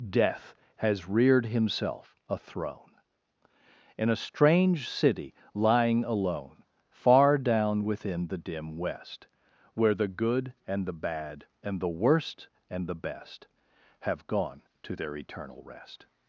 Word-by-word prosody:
Death - - 0 0.2
has 100 -5 -1
reared 120 +5 +5
himself 110 -2 -2
a - - -3
throne - - -9 1.1
In 110 +1 +1
a 115 - +3
strange 160 +3 +4
city - - +1 0.2
lying 115 +2 +4
alone 100 -7 -3 0.3
Far 140 +4 +6
down 110 -5 +1
within 100 -5 -3
the 95 - -5
dim 80 -1 -8
West, 90 +1 -7 0.5
Where 110 -1 +4
the 105 0 -1
good 120 +6 -1
and 95 0 -3
the 90 - -5
bad 75 -2 -7 0.2
and 100 -2 -5
the 90 - -2
worst 125 - +1 0.2
and 90 -1 -5
the 90 - -5
best 80 - -11 0.5
Have - - -4
gone - - -3 0.2
to - - -7
their 75 -1 -6
eternal 75 -2 -12
rest. - - -17
105 Hz, 135 wpm, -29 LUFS, 90-120 Hz, 1.1 s, Far